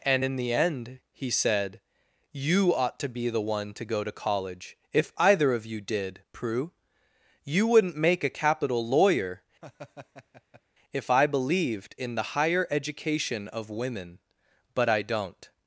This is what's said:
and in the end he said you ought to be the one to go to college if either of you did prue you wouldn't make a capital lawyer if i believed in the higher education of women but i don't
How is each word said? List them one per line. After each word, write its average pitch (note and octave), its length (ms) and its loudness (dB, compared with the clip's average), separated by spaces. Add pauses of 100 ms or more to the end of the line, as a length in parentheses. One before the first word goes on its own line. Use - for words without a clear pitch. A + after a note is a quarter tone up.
and C3 220 2
in C3+ 120 0
the B2 180 0
end C3 460 -2 (120)
he - 180 -6
said G2+ 520 0 (500)
you E3+ 420 2
ought B2 260 -2
to C#3+ 100 -4
be A#2+ 200 -2
the A2 120 0
one G#2 320 -2
to A2+ 120 -10
go G#2+ 180 -2
to G#2 80 -4
college F#2+ 680 -4 (140)
if - 260 0
either D#3+ 360 4
of A2 120 -2
you A2 160 -8
did G2 400 -4 (120)
prue B2 380 -4 (720)
you F3+ 240 0
wouldn't G#3 280 4
make E3 280 2
a C#3+ 60 0
capital C3 560 0
lawyer A#2+ 580 2 (1500)
if C3 180 -6
i C3 160 8
believed C#3 720 0
in B2 180 -6
the A2 180 -4
higher E3+ 360 0
education D3 800 -4
of A2 200 -8
women G#2 500 -6 (540)
but A#2+ 140 2
i G#2+ 140 4
don't G#2 480 -6 (160)